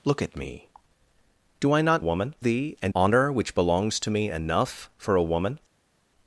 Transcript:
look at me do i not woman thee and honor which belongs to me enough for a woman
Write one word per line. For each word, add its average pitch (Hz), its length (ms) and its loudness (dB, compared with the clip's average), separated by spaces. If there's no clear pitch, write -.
look 143 180 0
at - 140 -6
me 67 340 -12
do 139 140 2
i 151 80 4
not 160 240 2
woman 90 420 -2
thee 123 400 -2
and 95 140 -2
honor 139 360 4
which 117 240 -2
belongs 92 460 2
to 107 100 -4
me 107 200 -2
enough 82 640 -2
for - 200 -2
a 87 80 4
woman 87 360 -2